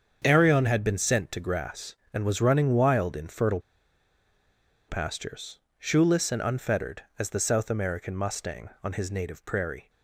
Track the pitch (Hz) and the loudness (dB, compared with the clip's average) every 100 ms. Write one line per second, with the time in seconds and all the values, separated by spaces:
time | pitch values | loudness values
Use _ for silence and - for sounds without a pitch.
0 | _ _ 131 151 165 143 123 117 110 98 | _ _ 4 6 8 6 4 2 0 -2
1 | - 110 82 - 87 87 67 - - - | 0 0 0 -8 -4 -4 -4 -12 -16 -18
2 | _ - 104 98 120 139 143 120 135 127 | _ -2 -2 2 4 4 4 4 4 2
3 | 90 76 80 - 110 92 _ _ _ _ | 0 -6 -10 -2 0 0 _ _ _ _
4 | _ _ _ _ _ _ _ _ _ - | _ _ _ _ _ _ _ _ _ -6
5 | 78 - - - - - _ _ - 156 | -6 -8 -12 -12 -18 -18 _ _ 0 2
6 | 170 170 - 117 113 127 - 104 62 - | 4 2 0 -2 -2 -4 -2 -2 -2 -12
7 | - - 104 101 - 113 - 110 95 87 | -18 -10 -6 -4 2 0 0 -2 -2 -4
8 | - 95 98 - 92 65 57 _ 95 92 | -6 -4 -4 -6 -8 -10 -14 _ -8 -6
9 | 92 98 87 82 - 104 85 65 _ _ | -4 -4 -6 -8 -4 -4 -2 -6 _ _